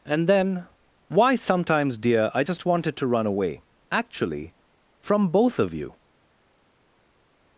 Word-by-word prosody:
And 150 +4 -1
then 190 -2 +2 0.4
why 260 +1 +4
sometimes 165 - 0
dear, 110 -1 +1
I 130 - +1
just 180 +5 -3
wanted 170 -3 0
to 135 - -3
run 115 -2 0
away! 100 -1 -3 0.3
Actually! 75 +3 -4 0.5
From 205 -1 +1
both 220 +8 +2
of 85 - 0
you! 75 -2 -10
160 Hz, 125 wpm, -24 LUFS, 115-190 Hz, 0.5 s, why